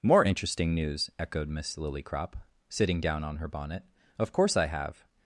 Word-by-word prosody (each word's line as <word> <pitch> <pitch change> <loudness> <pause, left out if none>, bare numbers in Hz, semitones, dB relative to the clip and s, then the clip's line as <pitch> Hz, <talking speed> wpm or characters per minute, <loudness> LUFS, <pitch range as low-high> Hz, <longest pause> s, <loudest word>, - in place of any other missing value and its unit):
"More - - +9
interesting 85 -3 +2
news!" 75 -2 0
echoed 75 -2 -3
Miss 75 0 -4
Lillycrop, 70 -2 -5 0.4
sitting 90 -5 +2
down 75 -2 0
on 75 0 -6
her 80 0 -6
bonnet, 75 +6 -7 0.3
"of 110 0 0
course 195 - +5
I - - +6
have. 70 -2 -6
80 Hz, 170 wpm, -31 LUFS, 75-85 Hz, 0.4 s, More